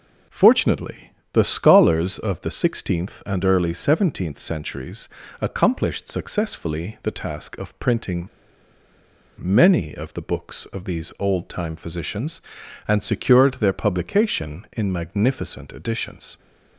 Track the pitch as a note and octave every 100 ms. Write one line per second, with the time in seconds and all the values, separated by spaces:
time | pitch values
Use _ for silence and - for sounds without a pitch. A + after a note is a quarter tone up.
0 | _ _ _ - G#3 B3+ - D2+ - -
1 | - _ _ A#2 G#2+ - D3+ F#3+ B2 D#2+
2 | F#2 - G#2 F#2 - - E3+ - - E2+
3 | F2 - - G2 F#2+ F#2 E2+ E2 - D#3+
4 | F#3+ - E2+ C#2+ - D#2 D2+ C#2+ C2+ G2+
5 | - - - - G#2+ - G3 B3+ F#2 -
6 | - - - - A3 - E2 D#2 F#2 -
7 | A2 - F2+ D2+ - - - _ A#2+ A#2
8 | - F2 E2+ _ _ _ _ _ _ _
9 | _ _ _ - F2 G2+ F3 D#3 D#2+ -
10 | D#2 - - E2+ - - - G2 F#2 E2+
11 | D#2 - G2+ F#2 - - E2 D#2+ E2+ E2+
12 | E2 G2+ D3 - - - - - - G#2+
13 | - A2 - B2+ C3+ - G2+ - G#2+ F2+
14 | E2+ G3+ A3+ - D2+ D#2 - - G2+ F2+
15 | E2 G2 A#2 - F#2 - C#2 - A2+ A2+
16 | - - - - _ _ _